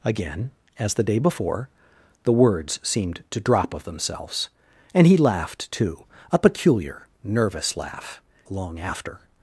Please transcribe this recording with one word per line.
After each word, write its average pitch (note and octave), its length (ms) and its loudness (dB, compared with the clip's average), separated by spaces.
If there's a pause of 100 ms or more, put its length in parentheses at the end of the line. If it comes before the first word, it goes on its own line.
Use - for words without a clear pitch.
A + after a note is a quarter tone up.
Again, G#2 480 -4 (280)
as G#2+ 160 -2
the A2+ 80 2
day G#2+ 160 0
before, A2+ 500 -2 (540)
the B2 80 4
words G#2+ 500 4
seemed F#2 500 -4
to A2+ 80 -6
drop G#2 340 2
of - 100 -12
themselves, - 680 -8 (440)
and F3+ 120 6
he F#3 120 8
laughed, G2+ 540 0
too, F#2 340 -4 (260)
a E3+ 80 2
peculiar, G#2 680 0 (160)
nervous G2+ 520 -2
laugh. - 460 -10 (280)
Long F#2 280 -8
after. E2 420 -10 (220)